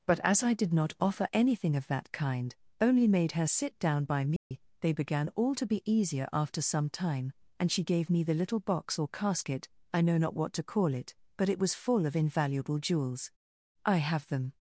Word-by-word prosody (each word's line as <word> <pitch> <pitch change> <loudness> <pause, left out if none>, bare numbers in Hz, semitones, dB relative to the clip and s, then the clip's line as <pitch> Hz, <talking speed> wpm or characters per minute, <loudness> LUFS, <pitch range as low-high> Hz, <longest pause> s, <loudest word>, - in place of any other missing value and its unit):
But 175 -2 +4
as 200 +5 +5
I 240 -1 +4
did 210 -6 0
not 155 -1 +2
offer 190 0 +1
anything 220 - +3
of 135 -1 -3
that 135 -2 -3
kind, 125 -5 -3 0.3
only 245 +1 +6
made 175 -6 +4
her 165 -1 0
sit 285 - 0
down 145 -4 +1
by 140 -1 -1
me, 140 -3 -4 0.2
they 165 -2 +2
began 150 0 -1
all 245 +9 0
to 255 -1 -2
be 210 -3 -1
easier 170 -12 +1
after 150 0 -1
some 150 0 +1
time, 140 -7 -3 0.3
and 175 -2 +1
she 185 - +2
gave 170 0 0
me 170 -1 +3
the 165 -1 0
little 185 +7 -1
box 190 -3 -2
or 150 -2 -1
casket, 170 -9 -3 0.2
I 175 - +2
know 170 -1 +4
not 160 -1 +1
what 155 0 -2
to 165 - -2
call 175 -3 +1
it, 125 -1 -7 0.2
but 195 -1 +1
it 195 -2 +1
was 190 -2 +2
full 240 -8 +1
of 150 +2 -2
invaluable 150 -2 0
jewels. 140 -6 -2 0.5
I 205 -3 +4
have 155 -1 -1
them 135 -2 -4
165 Hz, 210 wpm, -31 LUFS, 145-190 Hz, 0.5 s, only